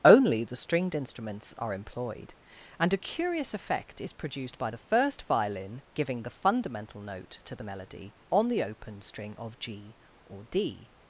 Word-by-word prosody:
Only 230 - +11
the 120 +2 -8
stringed 170 +6 +3
instruments 110 -7 0
are 115 -3 -2
employed; 110 +4 -7 0.5
and 170 +2 +4
a 195 - +5
curious 330 - -1
effect 210 - -3
is 190 - -4
produced 130 -4 -6
by 110 - -2
the 115 - -8
first 255 - +3
violin 105 +4 -1
giving 130 -6 -2
the 120 - -8
fundamental 120 - 0
note 100 -2 -9
to - - -4
the - - -11
melody 100 0 -11 0.2
on 210 +6 +5
the 240 - +2
open 110 -1 -8
string 105 +1 +1
of 115 0 -10
G 105 -2 -8 0.3
or 100 +1 -15
D. 195 +3 -2
120 Hz, 170 wpm, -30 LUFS, -, 0.5 s, Only